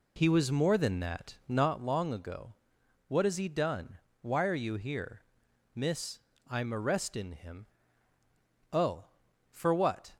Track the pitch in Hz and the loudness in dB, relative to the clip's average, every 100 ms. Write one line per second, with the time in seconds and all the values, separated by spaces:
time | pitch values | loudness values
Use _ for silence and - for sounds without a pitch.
0 | _ - 160 165 131 143 160 214 131 90 | _ 2 6 6 4 2 4 4 4 2
1 | 87 85 - - - 127 151 131 123 147 | -2 -4 -10 -18 -2 2 2 2 0 0
2 | 170 107 90 87 - - _ _ _ _ | 0 -4 -6 -10 -12 -18 _ _ _ _
3 | _ 135 202 180 190 151 156 117 - 92 | _ 2 2 0 -4 0 0 -2 -8 -16
4 | _ _ 120 135 190 165 113 107 120 139 | _ _ -2 0 0 0 -2 -4 -4 -6
5 | - 113 _ _ _ _ _ 117 143 170 | -6 -12 _ _ _ _ _ -4 -2 -2
6 | - - _ _ - 120 120 113 113 190 | -8 -12 _ _ -6 -4 -2 -2 0 0
7 | - 117 95 76 87 90 104 _ _ _ | -2 -6 -8 -10 -14 -14 -18 _ _ _
8 | _ _ _ _ _ _ _ 156 160 87 | _ _ _ _ _ _ _ 0 0 -2
9 | - _ _ _ _ - 170 170 180 95 | -14 _ _ _ _ -2 2 4 2 2
10 | - | -12